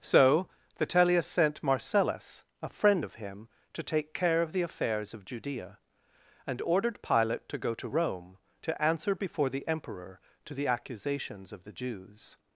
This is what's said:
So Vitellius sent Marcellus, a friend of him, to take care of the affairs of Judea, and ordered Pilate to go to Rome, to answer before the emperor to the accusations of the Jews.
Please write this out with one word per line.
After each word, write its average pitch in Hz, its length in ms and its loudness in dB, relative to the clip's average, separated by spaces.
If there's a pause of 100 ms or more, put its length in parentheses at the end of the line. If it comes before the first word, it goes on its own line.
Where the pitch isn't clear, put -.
So 151 460 6 (320)
Vitellius 180 480 4
sent 151 360 2
Marcellus, 135 800 0 (180)
a 160 80 -8
friend 196 360 2
of 98 120 -8
him, 101 340 -10 (240)
to 160 100 -6
take 156 320 -2
care 170 260 2
of 160 120 -2
the 180 100 0
affairs 110 500 -2
of 101 120 -12
Judea, 110 520 -8 (720)
and 127 140 -4
ordered 196 420 0
Pilate 113 460 2
to 139 100 -6
go 113 160 -2
to 117 140 -8
Rome, 101 500 -4 (260)
to - 180 -4
answer 165 340 2
before 160 340 0
the 139 180 -2
emperor 95 540 -6 (240)
to 139 100 -10
the 139 120 -2
accusations 120 880 -4
of 92 120 -12
the 101 80 -12
Jews. 104 640 -8 (180)